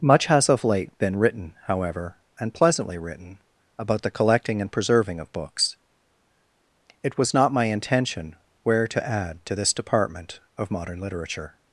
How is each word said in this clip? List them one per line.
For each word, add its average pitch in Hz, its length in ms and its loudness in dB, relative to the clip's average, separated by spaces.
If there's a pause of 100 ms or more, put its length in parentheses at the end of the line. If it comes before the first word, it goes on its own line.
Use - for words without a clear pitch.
Much 143 220 6
has 143 240 4
of 135 140 2
late 101 340 0
been 95 180 0
written, 98 380 0 (120)
however, 87 520 -4 (220)
and 113 160 -6
pleasantly 135 420 2
written, 85 420 -12 (380)
about 107 240 0
the - 80 -2
collecting 110 500 2
and 101 120 -4
preserving 107 480 2
of 78 120 -12
books. - 460 -4 (1300)
It 139 160 -2
was 127 160 2
not 135 180 6
my 120 120 2
intention 107 680 -2 (280)
where 113 240 2
to - 200 -4
add 90 380 -4
to 98 100 -4
this 101 200 -2
department - 680 -2 (180)
of 104 140 -6
modern 87 300 -8
literature. 85 580 -8 (140)